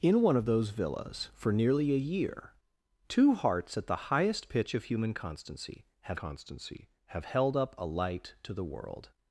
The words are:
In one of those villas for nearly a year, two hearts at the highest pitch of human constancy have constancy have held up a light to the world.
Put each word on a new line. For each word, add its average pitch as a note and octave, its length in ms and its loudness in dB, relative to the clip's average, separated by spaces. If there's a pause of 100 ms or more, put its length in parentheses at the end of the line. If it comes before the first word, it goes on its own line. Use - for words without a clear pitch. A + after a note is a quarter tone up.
In G#3+ 220 6
one F3 120 6
of A#2 100 2
those A2+ 260 2
villas - 640 -6
for G#2+ 180 0
nearly C#3 400 4
a C#3 40 4
year, D3 580 -4 (520)
two C4+ 280 6
hearts F#2 420 0
at G#2 80 -4
the - 240 -4
highest F#3 400 0
pitch - 240 0
of A#2 120 -2
human A2 280 -2
constancy - 720 -10 (160)
have - 180 -6
constancy - 760 -10 (180)
have E2+ 200 -8
held C3+ 320 0
up C3+ 220 -2
a F2+ 80 -6
light F2+ 560 -4
to G#2+ 100 -12
the F#2 120 -6
world. - 460 -10 (200)